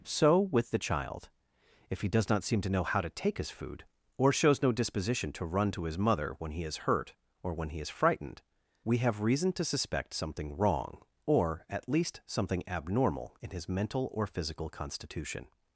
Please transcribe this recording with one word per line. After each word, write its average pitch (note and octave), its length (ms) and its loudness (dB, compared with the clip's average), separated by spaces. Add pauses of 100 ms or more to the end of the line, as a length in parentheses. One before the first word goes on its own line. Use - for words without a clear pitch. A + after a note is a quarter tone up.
So D#3 360 6
with F#3 320 2
the G#2+ 80 0
child. C2 500 -4 (600)
If - 120 -4
he G#2+ 60 0
does A2 220 2
not G#2 140 2
seem G#2+ 180 2
to F#2+ 80 -2
know F#2+ 140 2
how - 180 0
to E2 80 -4
take - 280 -2
his - 140 -4
food, - 340 -10 (320)
or C3+ 140 6
shows C#3+ 300 4
no C3 100 4
disposition A2 640 -2
to - 120 -6
run F#2+ 260 2
to F#2 120 -6
his E2 140 -2
mother G2 420 2
when D#2+ 120 -6
he E2 120 -4
is D#2 220 -6
hurt F#2+ 300 0 (280)
or F2+ 100 -4
when D#2+ 160 2
he D#2+ 120 -6
is D2 80 -6
frightened, - 520 0 (420)
we A#2 140 2
have A2+ 240 0
reason C#3 320 2
to F3 120 -2
suspect - 480 -2
something D2+ 440 -6
wrong, D2+ 460 0 (240)
or, F2 420 2
at G2+ 200 -6
least, E3 360 0
something F#2+ 420 -2
abnormal, F2 760 0
in - 100 -10
his F2+ 180 -8
mental G#2+ 420 -2
or G#2+ 140 -2
physical D#2+ 440 -6
constitution. - 800 -8 (280)